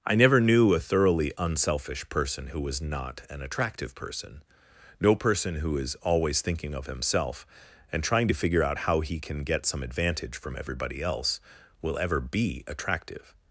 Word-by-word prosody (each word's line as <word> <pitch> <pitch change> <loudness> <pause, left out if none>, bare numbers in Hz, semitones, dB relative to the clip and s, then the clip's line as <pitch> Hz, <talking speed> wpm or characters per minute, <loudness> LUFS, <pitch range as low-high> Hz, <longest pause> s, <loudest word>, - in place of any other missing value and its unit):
I 105 - +2
never 130 +2 +9
knew 115 -2 +7
a - - +3
thoroughly 85 -5 +3
unselfish 80 -4 -1
person 70 -1 -2
who 80 - -7
was 70 -1 -3
not 70 -5 -6
an 70 -2 -10
attractive 70 - -4
person. - - -9 0.6
No 105 +1 +6
person 100 -5 +1
who 75 -1 -2
is 65 -3 -3
always 80 -3 +2
thinking 80 -4 -4
of 65 -1 -8
himself 65 -1 -1 0.5
and 80 0 -2
trying 115 +6 +3
to 115 - +4
figure 85 -5 +2
out 70 +1 -1
how 80 - +1
he 80 +1 -5
can 75 -2 -7
get - - -1
some 70 - 0
advantage 80 +7 -2
from - - -9
everybody - - -6
else - - -1 0.4
will - - -3
ever - - 0
be 60 - -2
attractive. - - -6
80 Hz, 175 wpm, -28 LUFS, 70-95 Hz, 0.6 s, never